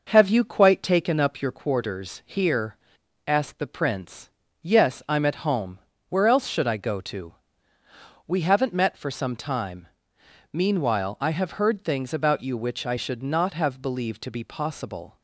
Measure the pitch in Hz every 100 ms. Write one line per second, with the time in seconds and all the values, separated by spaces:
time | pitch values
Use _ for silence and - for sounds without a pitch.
0 | - 220 190 233 240 - 196 190 - 175
1 | 170 156 143 - 127 - 151 127 110 95
2 | 95 - _ - 180 127 110 - _ _
3 | _ _ - 151 143 - 143 - 147 98
4 | 90 - - _ _ _ 165 220 - -
5 | - 151 147 143 156 123 92 92 _ _
6 | _ 185 214 262 - - 123 110 117 101
7 | - 101 85 _ _ _ _ _ _ -
8 | - - - 180 165 196 254 180 190 -
9 | 143 - 131 117 - 127 98 90 87 _
10 | _ _ _ - _ 165 190 196 131 107
11 | 95 110 147 160 180 - 208 208 - 139
12 | 127 156 151 147 127 120 120 - 127 123
13 | - 120 135 160 185 156 151 131 135 127
14 | 117 107 127 120 110 - 156 - 107 92
15 | 87 _